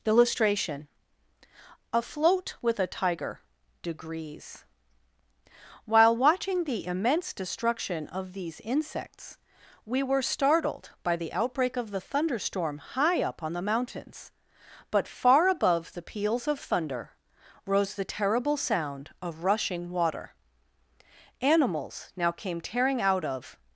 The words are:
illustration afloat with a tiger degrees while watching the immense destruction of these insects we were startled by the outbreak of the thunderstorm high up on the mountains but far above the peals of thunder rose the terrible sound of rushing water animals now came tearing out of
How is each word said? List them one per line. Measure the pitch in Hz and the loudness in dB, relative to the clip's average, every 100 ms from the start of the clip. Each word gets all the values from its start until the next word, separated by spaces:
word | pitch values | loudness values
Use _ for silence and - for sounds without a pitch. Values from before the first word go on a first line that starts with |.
illustration | - 220 240 - 214 202 - 143 151 _ _ _ _ _ _ - - - _ | 6 6 6 4 2 2 -2 -6 -10 _ _ _ _ _ _ -20 -20 -20 _
afloat | 233 233 294 311 370 - - | -2 -2 2 4 4 -2 -2
with | 233 226 | -2 0
a | 185 | -2
tiger | - 185 170 131 - _ _ _ _ | 0 0 0 -4 -8 _ _ _ _
degrees | 170 156 165 165 156 151 - - _ _ _ _ _ _ _ _ _ - - - | -8 -8 -8 -8 -8 -12 -16 -20 _ _ _ _ _ _ _ _ _ -20 -20 -20
while | - 220 226 233 | 2 6 6 6
watching | 269 370 - 370 | 4 4 0 0
the | 311 226 - | 0 -2 -2
immense | 180 220 320 - | 0 2 0 -2
destruction | - 180 - 233 233 - 165 151 | -8 -8 -2 -2 -2 -4 -4 -4
of | 190 185 | -6 -8
these | 190 170 - | -8 -8 -8
insects | - 277 302 - - - - - _ _ - - | -2 -2 0 -6 -8 -16 -20 -20 _ _ -20 -20
we | - 254 | -4 -2
were | 262 269 | 2 0
startled | 254 - 277 320 202 - - - | 0 0 4 4 2 -4 -14 -6
by | 175 | -2
the | 170 165 | 0 -2
outbreak | 175 240 - 254 247 | -2 -2 0 -2 -2
of | 220 | -4
the | 196 | -6
thunderstorm | - 285 320 233 - 196 165 143 | -2 -2 0 -2 -4 -2 -2 -4
high | - 254 302 349 | -8 0 2 2
up | 147 - | 0 -2
on | 160 | -6
the | 175 | -4
mountains | 196 226 247 165 - - - _ _ _ - - - | -2 -2 -2 -8 -12 -18 -20 _ _ _ -20 -20 0
but | 208 - | 0 0
far | - 247 277 370 | 0 4 6 4
above | 330 180 170 165 | 2 2 2 -2
the | 180 | -12
peals | - 214 208 240 - | -8 -2 0 0 -2
of | 285 | -4
thunder | - 185 156 123 101 _ _ _ - - - | 0 -2 0 -4 -6 _ _ _ -20 -16 0
rose | 196 196 | 0 0
the | - | -4
terrible | 185 - 202 226 254 294 | -6 -2 0 2 0 -2
sound | - 190 147 139 147 - | 0 -2 -2 -8 -12 -8
of | 175 160 | -8 -2
rushing | 180 214 - 175 175 | 0 2 0 -4 -4
water | 180 165 - - _ _ _ _ _ _ _ - - - _ | 0 0 0 -10 _ _ _ _ _ _ _ -20 -20 -20 _
animals | 262 320 247 165 123 - - | 2 4 4 0 -4 -12 -14
now | - 170 | -2 -2
came | - 196 170 | 0 -6 -6
tearing | - 240 262 262 | -4 0 0 2
out | 196 190 | 2 2
of | 156 131 - - _ | 0 -4 -8 -20 _